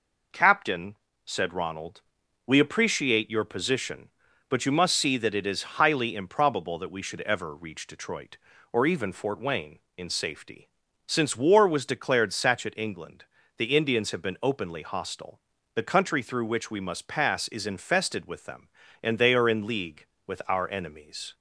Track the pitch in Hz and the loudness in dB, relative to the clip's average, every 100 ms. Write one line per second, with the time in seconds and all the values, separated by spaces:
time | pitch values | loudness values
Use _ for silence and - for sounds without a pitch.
0 | _ _ _ - 180 202 - 87 92 98 | _ _ _ 4 6 6 2 -4 -4 -12
1 | _ _ - - 92 87 82 80 82 - | _ _ -10 -2 -2 0 -4 -4 -10 -16
2 | _ _ _ _ - 139 143 - 226 - | _ _ _ _ 4 6 6 4 2 2
3 | 139 110 107 110 104 98 87 131 - 65 | 2 2 2 -2 -2 -4 -2 -2 -2 -10
4 | - _ _ _ _ 127 139 147 180 - | -16 _ _ _ _ 0 2 4 4 4
5 | 147 131 107 101 98 95 - - 156 143 | 2 0 0 0 -2 -6 -8 2 4 4
6 | 117 101 92 - 147 110 85 85 90 95 | -2 -4 -6 2 2 2 -4 -6 -6 -8
7 | - 85 - 104 85 73 80 78 - 80 | -8 -6 -2 -2 -2 -10 -14 -14 -14 -12
8 | - 80 64 - _ - _ 117 143 180 | -10 -10 -10 -20 _ -20 _ 2 2 2
9 | 101 - 107 104 127 120 76 78 _ - | -2 -4 -6 -4 -4 -4 -6 -18 _ -12
10 | 87 - 87 73 - - _ _ _ _ | -6 -4 -4 -8 -16 -20 _ _ _ _
11 | - - 147 113 147 208 202 147 127 120 | -4 0 0 2 6 6 6 2 -2 -6
12 | - 127 104 - 135 120 110 - 110 85 | 0 2 2 2 2 0 -4 -6 -8 -8
13 | 76 - - _ _ _ 117 143 147 117 | -16 -18 -20 _ _ _ 2 2 2 0
14 | 104 92 95 90 131 131 92 82 76 95 | 0 -4 -6 -2 -2 -2 -6 -8 -6 -8
15 | 82 - 78 _ _ _ _ - - 175 | -6 -12 -14 _ _ _ _ -6 2 2
16 | 190 151 - 123 113 113 - 104 95 85 | 2 -4 -2 -4 -2 -2 -2 -6 -6 -8
17 | - - 139 92 - 107 101 95 - 180 | -8 -2 -2 -2 -6 -6 -6 -8 0 0
18 | - 104 82 82 - 64 _ _ - - | 0 -6 -8 -12 -12 -16 _ _ -20 -6
19 | 117 117 123 123 117 110 104 110 85 76 | -2 4 6 6 4 2 -2 -4 -6 -10
20 | _ _ - 92 - 92 90 98 82 76 | _ _ -10 -8 -2 -2 -2 -6 -8 -14
21 | 76 - - - | -18 -14 -14 -14